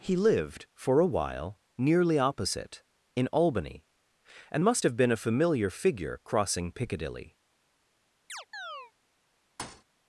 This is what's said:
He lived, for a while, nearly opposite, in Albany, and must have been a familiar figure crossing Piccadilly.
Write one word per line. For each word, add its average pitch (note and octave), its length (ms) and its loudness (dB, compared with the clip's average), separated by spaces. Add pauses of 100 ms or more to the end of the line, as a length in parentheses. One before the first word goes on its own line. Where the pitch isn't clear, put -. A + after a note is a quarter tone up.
He F#3 140 -2
lived, C#3 580 0
for C3+ 260 2
a F3 60 6
while, D#2+ 540 -4 (180)
nearly E3 400 4
opposite, - 640 -2 (360)
in B2+ 160 2
Albany, G#2 520 0 (640)
and D#3 160 0
must A#3+ 220 2
have C3 140 2
been A#2+ 160 4
a A2 120 -2
familiar A#2+ 460 2
figure F2 540 -2
crossing F#2 480 -2
Piccadilly. D#2 640 -8 (2750)